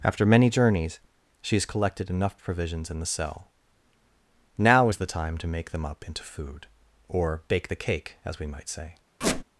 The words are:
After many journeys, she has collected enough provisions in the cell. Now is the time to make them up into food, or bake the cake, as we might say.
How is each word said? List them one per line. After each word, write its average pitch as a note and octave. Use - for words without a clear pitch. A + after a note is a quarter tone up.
After -
many A#2
journeys, G#2+
she -
has G2
collected G2+
enough F#2
provisions E2+
in D#2+
the E2
cell. -
Now A#2+
is G#2+
the F#2+
time E2
to E2+
make E2
them D#2+
up D2
into -
food, D2
or E2
bake F#2
the -
cake, -
as -
we D#2
might D2
say. D#2+